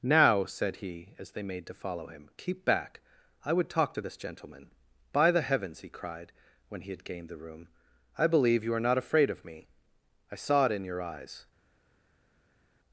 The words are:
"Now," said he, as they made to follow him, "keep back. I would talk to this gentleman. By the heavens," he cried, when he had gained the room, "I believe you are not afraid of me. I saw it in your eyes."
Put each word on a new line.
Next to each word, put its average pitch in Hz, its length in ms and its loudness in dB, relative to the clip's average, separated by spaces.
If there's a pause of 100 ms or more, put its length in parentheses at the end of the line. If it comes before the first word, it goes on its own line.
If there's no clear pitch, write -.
"Now," 127 420 6
said 95 320 -4
he, 90 420 -10
as 98 120 -12
they 104 120 -6
made 92 240 -8
to 92 60 -10
follow 87 340 -6
him, 76 300 -16
"keep - 280 -6
back. 92 360 0 (440)
I 147 80 0
would 175 160 2
talk 156 260 2
to - 80 -4
this 101 180 -8
gentleman. 73 540 -12 (420)
By 160 180 6
the 170 100 2
heavens," 101 400 -2
he 90 80 -14
cried, 85 440 -10 (340)
when 98 140 -10
he 95 100 -10
had 90 140 -8
gained 87 240 -8
the 85 80 -10
room, 80 320 -14 (480)
"I 151 100 2
believe 123 360 4
you 113 100 -2
are 113 60 0
not 123 180 2
afraid 143 320 4
of 92 160 -8
me. 80 240 -16 (600)
I 104 40 -8
saw 143 300 2
it 117 60 2
in 101 120 -2
your 90 180 -4
eyes." 78 440 -10 (1500)